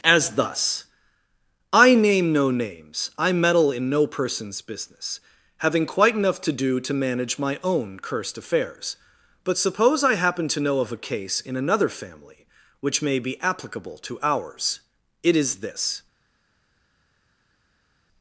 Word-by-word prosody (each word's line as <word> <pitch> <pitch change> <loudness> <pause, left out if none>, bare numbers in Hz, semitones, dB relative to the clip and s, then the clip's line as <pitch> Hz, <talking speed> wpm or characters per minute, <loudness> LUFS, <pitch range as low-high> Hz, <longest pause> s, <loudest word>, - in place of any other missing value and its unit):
"As - - +6
thus. - - 0 0.9
I 255 +1 +10
name 200 -8 +4
no 140 -2 +3
names; 90 -12 -4
I 180 +4 +2
meddle 170 -3 +4
in 125 0 -4
no 145 +2 +2
person's 110 -8 -5
business, - - -9 0.4
having 160 0 +1
quite 210 +7 +4
enough 195 -4 0
to - - -1
do 130 -2 -1
to 130 +3 -5
manage 125 -3 -2
my 140 0 -3
own 120 - -2
cursed - - -6
affairs. - - -3 0.5
But 185 -1 -1
suppose 240 +10 +3
I 265 -5 +5
happen 175 -3 0
to 150 - -1
know 140 -2 0
of 125 -2 -2
a 115 - -7
case 95 -3 -4
in 130 - -9
another 130 +2 +1
family - - -15 0.3
which 140 +2 0
may 135 -3 0
be 130 +2 -6
applicable 185 0 -5
to - - -10
ours. - - -1 0.4
It 170 - +4
is 145 -5 +1
this. - - -4
145 Hz, 145 wpm, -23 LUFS, 130-180 Hz, 0.9 s, I